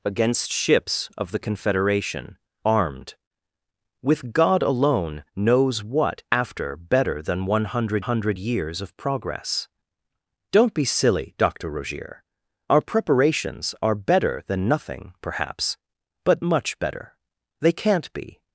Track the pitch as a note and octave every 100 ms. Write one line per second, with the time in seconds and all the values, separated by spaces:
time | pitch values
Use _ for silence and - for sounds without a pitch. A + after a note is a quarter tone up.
0 | G#2+ G2 A2+ A#2+ - - - C3 - -
1 | - - F2 G2+ - G#2 G#2 F#2+ G2 G2+
2 | - C#2+ B1+ - _ _ A2 A2 E2 C2
3 | B1+ - _ _ _ _ _ _ _ _
4 | B2+ D3+ A#2+ C3 E3+ F#3+ D3 B2+ C#3+ A#2+
5 | E2 D2+ - - G#2 B2+ C3+ A2+ G#2 C#3
6 | A2+ - _ A#2+ B2 - C#2+ D2+ E2+ B2+
7 | A2 D2+ D#2 F2+ F#2+ G#2+ G#2+ A#2+ A2 G#2
8 | G2 A#2 G#2 G2+ G#2 A#2 D#2 E2 F#2+ _
9 | C#3 C3+ F2 - - - - _ _ _
10 | _ _ _ _ _ G3+ A#3 - C#3 -
11 | B2+ F2+ - - F#2 - E2 D2+ C#2+ D2
12 | - - _ _ _ _ _ D3 - A3
13 | - B2+ D3 D3+ D2 - - - A2 G#2
14 | G2 F#3 E2 C2+ - F#2+ G2 D3 - C2
15 | - _ F2 - D2+ - - - _ _
16 | _ _ - E3+ F3 D#3+ - - D#2+ -
17 | - _ _ _ _ _ D#3+ E3+ G#3+ F#3
18 | - C#2+ - - _